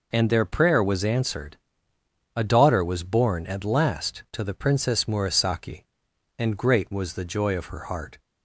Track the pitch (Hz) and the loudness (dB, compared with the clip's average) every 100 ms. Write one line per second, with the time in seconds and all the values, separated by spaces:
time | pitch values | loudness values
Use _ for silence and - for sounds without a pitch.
0 | _ 117 113 113 107 - 170 143 98 95 | _ 0 4 2 0 2 4 4 2 0
1 | 101 123 123 80 73 - _ _ _ _ | 0 0 -2 -6 -12 -18 _ _ _ _
2 | _ _ _ - 104 117 147 113 87 90 | _ _ _ -6 2 6 6 6 0 -4
3 | 87 113 120 87 82 98 101 127 156 82 | 0 2 2 0 -4 -6 -2 0 0 -2
4 | - - - - 101 95 143 139 - 113 | -8 -10 -14 -8 -6 -2 0 0 0 -2
5 | - 107 98 - 95 87 - - _ _ | -2 -2 0 0 0 -4 -8 -14 _ _
6 | _ _ _ - 117 101 120 120 92 98 | _ _ _ -4 -4 0 2 2 0 -4
7 | 90 - 87 104 104 92 - 76 - 87 | -4 -6 -6 -2 -2 -2 -6 -12 -8 -8
8 | 76 - _ _ | -8 -16 _ _